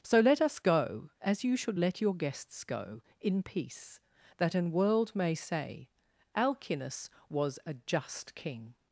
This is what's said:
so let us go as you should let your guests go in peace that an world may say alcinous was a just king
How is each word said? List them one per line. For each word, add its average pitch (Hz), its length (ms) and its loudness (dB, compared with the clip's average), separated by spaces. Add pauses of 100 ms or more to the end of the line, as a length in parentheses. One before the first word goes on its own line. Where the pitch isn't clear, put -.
so 233 160 6
let 254 220 6
us 302 180 0
go 143 540 2 (100)
as 202 220 0
you 254 140 2
should 202 220 -2
let 180 220 0
your 208 140 2
guests - 500 -6
go 110 380 -6 (180)
in 190 240 0
peace - 560 -8 (380)
that 170 160 2
an 175 180 2
world 214 420 2
may 175 200 0
say 135 560 -6 (460)
alcinous 185 760 -2 (200)
was 143 360 -2
a 160 80 -6
just - 600 -4
king 120 420 -10 (160)